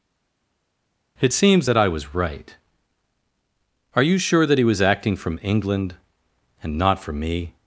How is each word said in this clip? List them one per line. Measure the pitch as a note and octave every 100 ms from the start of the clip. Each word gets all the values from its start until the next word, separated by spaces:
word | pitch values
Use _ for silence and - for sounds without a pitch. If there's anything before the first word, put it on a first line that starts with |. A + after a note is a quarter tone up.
| _ _ _ _ _ _ _ _ _ _ _ _
It | C3
seems | - G3+ F#3+
that | B2 A2+
I | G2+
was | D#2+ C#2+
right." | F2 F2 C#2+ - - _ _ _ _ _ _ _ _ _ _ _ _ _
"Are | -
you | D3+ F#3+
sure | - E3+ D3+
that | C#3
he |
was | A#2 G2
acting | F#2+ G2+ A2+ F#2
from | F2+ E2
England | G2+ G#2+ F#2+ G2 F#2+ F2 _ _ _ _ _ _
and | E2 D2+
not | F#2 F#2
for | -
me?" | D2 D#2+ E2+ E2+ _